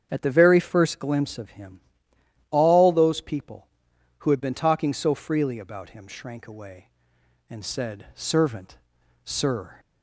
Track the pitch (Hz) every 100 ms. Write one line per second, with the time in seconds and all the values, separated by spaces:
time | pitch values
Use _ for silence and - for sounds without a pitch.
0 | _ 143 143 135 175 180 - 180 165 -
1 | 143 143 143 - 104 - 95 92 _ _
2 | _ _ _ _ _ 147 160 175 180 165
3 | 160 156 - 147 - 98 _ _ _ _
4 | _ _ 156 139 135 127 160 156 147 135
5 | 160 139 - 156 139 117 92 104 90 110
6 | 95 - 127 117 - 107 101 95 _ _
7 | _ _ _ _ _ 113 98 - 120 104
8 | - - - 160 156 113 92 - _ _
9 | _ _ - - 143 117 87 - _ _